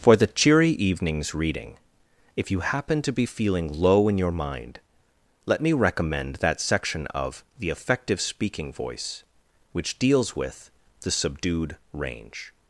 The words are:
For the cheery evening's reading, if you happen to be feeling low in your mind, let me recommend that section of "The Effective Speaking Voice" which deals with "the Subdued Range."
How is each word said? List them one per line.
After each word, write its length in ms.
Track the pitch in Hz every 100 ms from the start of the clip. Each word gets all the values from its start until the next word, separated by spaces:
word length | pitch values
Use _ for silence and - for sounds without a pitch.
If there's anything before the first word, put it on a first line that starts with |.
For 140 | 120
the 100 | 110
cheery 460 | 110 - 147 156 165
evening's 640 | - 95 85 85 76 76
reading, 420 | 78 80 62 57 - _ _ _ _ _
if 160 | - -
you 100 | 95
happen 420 | - 139 - 151
to 100 | -
be 140 | 123
feeling 480 | 120 - 104 90 80
low 340 | 76 92 98 104
in 100 | 98
your 140 | 87
mind, 480 | 87 71 65 60 - _ _ _ _ _ _
let 160 | - 101
me 120 | 160
recommend 640 | 151 98 - 82 71 67 71
that 240 | 85 71
section 480 | - 107 - 82 71
of 340 | 71 67 - _ -
"The 120 | 87
Effective 500 | 78 - 127 - 95
Speaking 540 | - - 104 - 71
Voice" 500 | - 62 58 - - _ _ _ _ _
which 260 | 87 - -
deals 380 | 131 139 117 -
with 340 | 67 - - _ _ _
"the 120 | -
Subdued 680 | - - 69 90 82 80 82 _
Range." 580 | 73 67 58 55 - - _